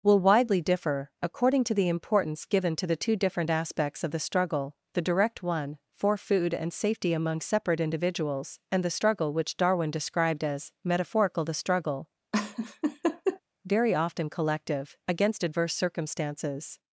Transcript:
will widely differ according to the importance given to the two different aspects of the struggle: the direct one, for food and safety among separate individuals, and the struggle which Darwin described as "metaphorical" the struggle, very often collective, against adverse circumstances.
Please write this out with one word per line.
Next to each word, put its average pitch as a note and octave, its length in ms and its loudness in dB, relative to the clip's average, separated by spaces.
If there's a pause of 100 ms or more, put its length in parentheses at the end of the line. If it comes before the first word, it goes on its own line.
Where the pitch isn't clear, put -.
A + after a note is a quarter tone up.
will G3+ 160 8
widely G3 420 4
differ D3 500 0 (100)
according B3+ 420 2
to A3+ 100 -2
the F#3 160 2
importance E3+ 560 0
given F3+ 300 2
to F3 120 -4
the E3 80 2
two A3 200 0
different F3+ 340 0
aspects D#3+ 540 -2
of D#3+ 60 -4
the D#3 100 -4
struggle: D3+ 560 -2 (180)
the F3 80 0
direct F3+ 420 0
one, D3+ 340 -2 (140)
for G#3 260 0
food F3 380 0
and E3 180 -4
safety G#3 400 -2
among D#3+ 280 -2
separate F3+ 380 0
individuals, D#3 800 -2 (120)
and F#3 120 2
the F3 140 -2
struggle F3+ 380 0
which D#3+ 240 -2
Darwin F3 340 2
described D#3+ 540 -2
as C#3+ 260 -4 (140)
"metaphorical" F3 580 0
the D#3 100 -4
struggle, D#3 560 -2 (1600)
very G#3+ 300 2
often D#3+ 340 -2
collective, D3+ 760 -4
against G3 380 0
adverse E3+ 320 -2
circumstances. D3+ 1040 -4 (180)